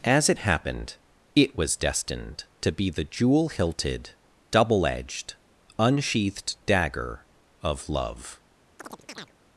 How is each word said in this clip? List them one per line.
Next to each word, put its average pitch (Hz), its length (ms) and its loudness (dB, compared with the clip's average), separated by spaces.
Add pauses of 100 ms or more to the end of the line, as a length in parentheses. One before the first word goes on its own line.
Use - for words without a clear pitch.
As 143 260 4
it 185 100 2
happened, 65 580 -2 (400)
it - 220 4
was 78 200 0
destined 62 680 -4 (180)
to 92 100 2
be 95 180 -2
the 82 140 -4
jewel 139 460 2
hilted, 73 600 -4 (400)
double 110 340 6
edged, 64 500 -4 (440)
unsheathed 117 760 0 (100)
dagger 69 600 0 (360)
of 73 280 -4
love. 57 500 -6 (1160)